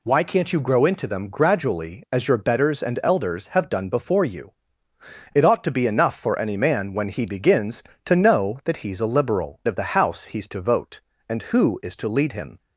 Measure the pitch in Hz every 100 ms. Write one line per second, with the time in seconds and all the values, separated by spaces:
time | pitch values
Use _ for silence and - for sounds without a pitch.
0 | 113 139 170 190 175 165 131 127 151 190
1 | 107 98 101 101 156 196 139 85 82 101
2 | - 127 - 120 120 120 147 147 120 120
3 | - 185 98 87 - 190 175 95 95 120
4 | - 190 151 87 - _ _ _ _ _
5 | - - - 143 156 226 165 131 123 110
6 | 160 - 117 98 110 101 143 120 98 95
7 | 104 110 104 98 147 170 104 - - _
8 | - 180 214 147 98 123 - 156 104 95
9 | 110 127 127 101 78 - 117 98 92 190
10 | 90 - - 107 - 98 92 113 60 -
11 | _ _ - 117 - 247 160 98 92 -
12 | 113 117 151 110 71 - _